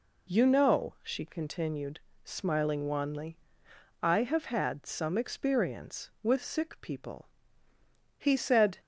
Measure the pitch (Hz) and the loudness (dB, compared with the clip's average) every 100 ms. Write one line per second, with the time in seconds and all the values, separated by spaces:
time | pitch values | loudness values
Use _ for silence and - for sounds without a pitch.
0 | _ _ - 185 262 269 277 156 - - | _ _ -2 4 6 6 6 4 0 -10
1 | - - 156 - 151 - 160 151 143 151 | -12 -8 -8 -6 -6 -2 -2 -2 -6 -10
2 | - - - - 180 156 151 147 143 147 | -18 -20 -14 -6 0 0 0 0 -2 -2
3 | 147 147 160 165 _ _ - - _ _ | -2 -4 -8 -12 _ _ -20 -20 _ _
4 | 170 180 240 285 - 233 135 143 - - | 2 2 2 -2 0 0 0 -4 -10 -4
5 | 156 185 247 - 269 269 165 104 76 - | -2 -2 -4 -4 0 2 0 -4 -10 -12
6 | - _ 214 254 - - 320 - - 139 | -14 _ 0 0 0 -4 -6 -8 -10 -8
7 | - 73 - _ _ _ _ _ _ _ | -8 -12 -14 _ _ _ _ _ _ _
8 | _ _ 285 269 - 240 208 - | _ _ 0 0 4 4 4 2